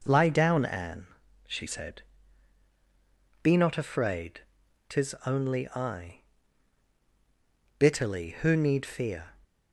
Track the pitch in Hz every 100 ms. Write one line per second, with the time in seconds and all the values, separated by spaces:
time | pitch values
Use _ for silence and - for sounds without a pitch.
0 | - 143 165 151 165 165 123 95 87 85
1 | 90 - _ _ _ - - - 80 -
2 | - _ - _ _ _ _ _ _ _
3 | _ _ _ _ 156 175 170 - 143 -
4 | 113 87 85 - _ _ _ _ _ -
5 | 139 - - 135 135 127 - 127 127 90
6 | 87 - _ _ _ _ _ _ _ _
7 | _ _ _ _ _ _ _ _ 147 147
8 | 113 92 82 - 160 160 147 135 - -
9 | 120 85 82 - _ _ _